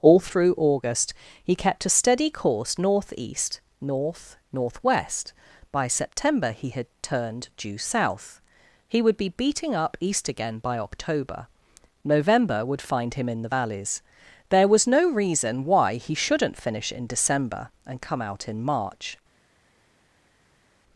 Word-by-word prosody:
All 165 +4 +11
through 180 -1 +2
August 135 -6 +2 0.3
he 180 - +2
kept 190 +1 -1
a - - 0
steady 250 - +6
course - - -1
northeast, 200 +2 -1 0.2
north, 140 +4 -5 0.2
northwest; 130 - -1 0.4
by - - 0
September 285 - 0
he 115 +5 -8
had 125 -1 -7 0.2
turned 120 -2 -4
due 105 -3 -9
south; - - -2 0.5
he 230 +1 +1
would 225 -2 +5
be 200 -1 -3
beating 280 - -2
up 160 - -2
east 190 +3 0
again 115 -5 -5
by 120 +1 -4
October; 135 +7 -5 0.6
November 150 - +3
would 140 +2 -4
find 120 -1 -3
him 125 -3 -3
in 115 -1 -5
the 115 +3 -3
valleys; 110 -6 -2 0.5
there 190 +1 +7
was 220 +3 +7
no 305 +8 +5
reason 140 - 0
why 180 - +4
he 120 +6 -6
shouldn't 300 - +1
finish 110 -3 -5
in 125 - -9
December 130 +1 0 0.2
and 125 0 -12
come - - -5
out 100 -1 -8
in 110 0 -7
March. 145 +1 -4
140 Hz, 140 wpm, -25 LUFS, 120-195 Hz, 0.6 s, All